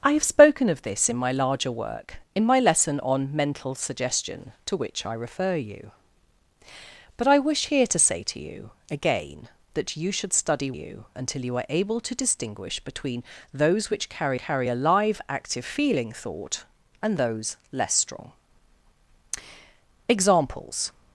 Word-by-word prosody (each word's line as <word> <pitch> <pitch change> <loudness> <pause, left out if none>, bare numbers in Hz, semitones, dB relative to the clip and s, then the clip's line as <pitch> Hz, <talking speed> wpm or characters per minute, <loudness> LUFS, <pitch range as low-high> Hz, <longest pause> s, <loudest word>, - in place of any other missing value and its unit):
I 275 +1 +5
have 305 - +2
spoken 295 -4 +8
of 160 -6 -1
this 100 - +2
in 120 - -3
my 125 0 -1
larger 135 0 0
work, 115 -1 -9 0.2
in 200 +4 +1
my 260 +3 +5
lesson 160 - +4
on 135 +1 -1
"Mental 145 -3 -3
Suggestion," 125 0 -3
to - - -2
which - - -5
I 115 - -5
refer 175 +12 -4
you. 105 -11 -9 1.3
But 240 - -1
I 280 0 +9
wish 290 +1 +1
here 275 -4 +4
to 175 - 0
say - - +6
to - - -5
you, - - -14 0.2
again, 75 +1 -3 0.3
that - - -3
you 175 +5 -4
should 200 -1 -3
study 145 -4 +2
you 110 -2 -14
until 130 +1 -6
you 125 0 -4
are - - -4
able 200 - -1
to 255 - -6
distinguish 120 - -2
between 120 -3 -8 0.3
those 165 +9 +2
which 210 - -3
carry 135 -5 -3
carry 130 -1 -2
a 120 - -1
live, 195 - +2
active, 135 -3 -5
feeling 235 - -1
thought, - - -8 0.4
and 215 -2 0
those 110 -2 -2 0.2
less - - 0
strong. - - +1 1.7
EXAMPLES. 190 - +2
145 Hz, 155 wpm, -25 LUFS, -, 1.7 s, I